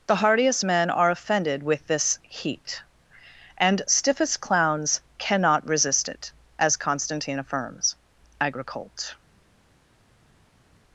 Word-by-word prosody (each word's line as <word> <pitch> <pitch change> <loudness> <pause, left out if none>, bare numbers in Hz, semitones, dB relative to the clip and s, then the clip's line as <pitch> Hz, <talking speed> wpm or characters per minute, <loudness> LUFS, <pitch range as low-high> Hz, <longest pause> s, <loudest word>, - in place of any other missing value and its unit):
The 215 - +4
hardiest 220 +3 +3
men 175 -2 +2
are 175 -1 +3
offended 175 -6 -2
with 150 0 -2
this 155 -2 +1
heat, - - -8 0.7
and 190 +2 +3
stiffest 280 +2 +2
clowns 155 -5 +1 0.2
cannot 175 -8 +2
resist 145 -3 +3
it, - - -11 0.3
as 155 -2 +3
Constantine 145 -1 -3
affirms, 135 -2 -3 0.4
Agricult. - - -6
160 Hz, 100 wpm, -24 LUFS, 150-200 Hz, 0.7 s, The